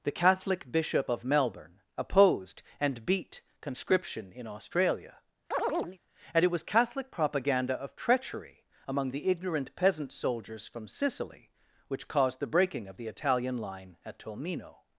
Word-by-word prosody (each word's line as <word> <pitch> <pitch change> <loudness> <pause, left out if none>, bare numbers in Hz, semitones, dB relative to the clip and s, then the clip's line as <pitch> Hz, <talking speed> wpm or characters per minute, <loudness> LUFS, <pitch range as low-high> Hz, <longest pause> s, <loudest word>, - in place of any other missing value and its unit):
The 145 - 0
Catholic 185 -4 +3
Bishop 160 -4 +1
of 120 0 -2
Melbourne 115 - 0 0.2
opposed 190 - +4 0.2
and 135 -6 -1
beat 190 -1 -1 0.2
conscription 130 - 0
in 120 +1 -11
Australia, 105 0 -1 1.1
and 165 0 +5
it - - +8
was 175 -3 +2
Catholic 240 +4 +1
propaganda 140 -4 0
of 140 - -8
treachery 255 +2 -1 0.2
among 135 -1 -1
the 140 +7 -6
ignorant 170 -7 -1
peasant 180 -7 +2
soldiers 110 -2 -2
from 115 -2 -10
Sicily 280 - 0 0.4
which - - -4
caused 130 -3 +2
the - - -3
breaking 175 - +2
of 95 -1 -14
the 115 -2 -7
Italian 125 +4 0
line 95 -4 -9
at - - -11
Tolmino. - - -8
135 Hz, 140 wpm, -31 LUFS, 120-180 Hz, 1.1 s, it